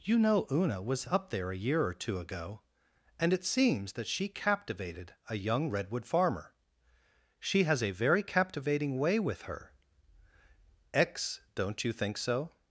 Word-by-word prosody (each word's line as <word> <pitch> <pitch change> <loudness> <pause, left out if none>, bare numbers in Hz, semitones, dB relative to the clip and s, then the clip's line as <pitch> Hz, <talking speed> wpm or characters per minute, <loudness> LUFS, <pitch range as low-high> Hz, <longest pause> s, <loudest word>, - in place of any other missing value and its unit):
You 225 +4 +3
know 215 -2 +5
Una 145 - +1
was 130 +5 -2
up 190 +1 0
there 95 - -3
a 95 - -5
year 140 +11 +2
or 90 - -1
two 95 +2 -4
ago, 90 +4 -9 0.6
and 165 +1 +3
it 185 0 +2
seems 185 - +2
that 115 -3 -6
she 195 +1 -1
captivated 100 - -2 0.2
a 110 - -3
young 115 +10 0
Redwood 100 +2 -4
farmer. 175 +8 +1 0.8
She 195 0 +3
has 155 -8 +2
a 100 - +1
very 120 - +3
captivating 145 -8 0
way 170 +11 +3
with 215 - -2
her; - - -10 1.2
x - - +2
don't 105 +3 -2
you 120 - 0
think 105 -2 -3
so 130 +7 -1
130 Hz, 160 wpm, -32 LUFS, -, 1.2 s, know